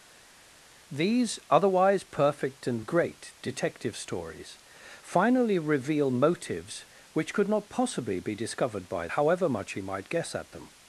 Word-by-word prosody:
These, 215 - +1
otherwise 190 -1 +6
perfect 140 -2 -1
and 120 -4 -2
great 170 +9 -1
detective - - -4
stories, - - -9 0.4
finally 230 -5 +4
reveal 150 -2 +1
motives 145 +8 0 0.3
which 160 0 -2
could 205 -1 +2
not 210 -1 0
possibly 135 - -2
be 105 +4 -5
discovered 105 -3 -4
by 85 0 -5
however 165 - +2
much 100 -7 -4
he 105 - -6
might 95 0 -8
guess 170 -2 -3
at - - -8
them. - - -16
155 Hz, 130 wpm, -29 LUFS, 120-195 Hz, 0.4 s, otherwise